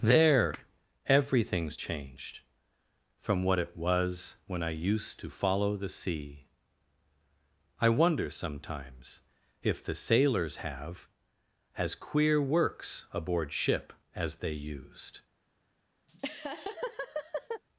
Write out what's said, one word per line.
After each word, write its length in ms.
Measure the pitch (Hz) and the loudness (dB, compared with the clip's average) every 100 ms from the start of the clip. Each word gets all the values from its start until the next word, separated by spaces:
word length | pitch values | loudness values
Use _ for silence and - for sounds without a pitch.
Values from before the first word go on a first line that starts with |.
There! 520 | 113 135 160 135 85 - - _ _ _ | 8 8 8 6 2 -2 -14 _ _ _
everything's 720 | - 143 135 127 107 90 80 - | 4 4 6 2 4 0 0 -4
changed 640 | - 80 67 65 - - _ _ _ _ _ _ _ _ | -4 -6 -6 -12 -14 -14 _ _ _ _ _ _ _ _
from 260 | - 95 | 0 2
what 160 | 92 92 | 4 2
it 160 | 85 | 0
was 640 | 87 85 90 90 87 - - | -2 2 2 2 -2 -8 -10
when 160 | - 90 | -6 -4
I 240 | 82 80 | -2 -2
used 340 | 90 110 - - | 0 0 -2 -8
to 100 | 78 | -10
follow 440 | - 95 98 104 | -2 0 2 0
the 140 | 101 98 | -2 -6
sea. 560 | - - 80 71 71 - _ _ _ _ _ _ _ _ _ _ _ _ _ | -4 -4 -4 -6 -14 -20 _ _ _ _ _ _ _ _ _ _ _ _ _
I 80 | 117 | 2
wonder 400 | 117 170 143 78 | 4 4 2 -2
sometimes 920 | - 80 73 - 73 67 64 - - _ _ _ _ | -4 -4 -6 -6 -8 -8 -16 -16 -18 _ _ _ _
if 220 | 113 90 | -2 -2
the 100 | - | -4
sailors 600 | 80 - 117 143 104 80 - 80 | -4 2 4 4 2 0 -4 -6
have 380 | 69 76 92 - _ _ _ _ _ _ - | -6 -8 -10 -16 _ _ _ _ _ _ -4
as 160 | 87 | -2
queer 480 | - - 151 151 151 | -2 -2 2 4 2
works 640 | 139 165 143 - - - - | 2 2 2 -2 -6 -6 -6
aboard 380 | 95 82 87 73 | -6 0 0 0
ship 400 | - - 92 - - _ - | 0 0 0 -2 -20 _ -4
as 220 | 82 - | -4 -2
they 160 | 85 | -4
used. 680 | 78 73 71 71 - - - _ _ _ _ _ _ _ _ - - - - 285 311 403 440 494 - 539 605 - 605 - 453 _ | -4 -6 -8 -10 -14 -16 -16 _ _ _ _ _ _ _ _ -20 -12 -10 -8 -8 -8 -8 -6 -6 -6 -6 -6 -6 -10 -6 -10 _